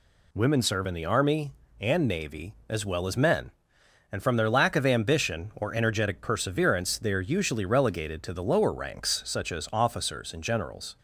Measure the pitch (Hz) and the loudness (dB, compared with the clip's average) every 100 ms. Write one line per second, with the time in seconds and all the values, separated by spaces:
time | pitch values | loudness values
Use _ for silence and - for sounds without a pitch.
0 | _ _ _ 95 127 143 107 95 98 85 | _ _ _ 0 4 4 2 0 -2 -4
1 | 82 120 143 156 143 - _ - 101 170 | 2 4 4 2 -4 -12 _ -6 0 2
2 | 131 85 76 76 87 - - 110 101 87 | 2 0 -4 -8 -12 -14 -6 -4 -2 -2
3 | 92 101 151 95 64 _ _ _ _ _ | -2 2 2 2 -4 _ _ _ _ _
4 | _ 98 131 120 110 120 180 165 131 120 | _ -4 0 2 4 4 4 4 4 2
5 | 107 151 - 82 98 - 104 113 113 107 | 4 2 2 -4 -10 -8 -4 0 0 2
6 | 104 - - 107 - 92 175 95 90 - | 0 -2 -4 -2 -2 0 2 2 0 -2
7 | 110 95 92 180 190 117 92 127 127 85 | 0 0 0 0 0 -2 2 4 4 0
8 | 78 80 - 90 92 190 170 67 67 - | -6 -6 -6 -4 0 2 2 0 -8 -6
9 | - - - 113 90 85 - 107 117 - | -4 -4 -2 -4 -4 -6 -4 2 2 0
10 | - 71 - 85 85 113 73 50 - - | -6 -6 -10 -8 -2 -2 -2 -8 -14 -14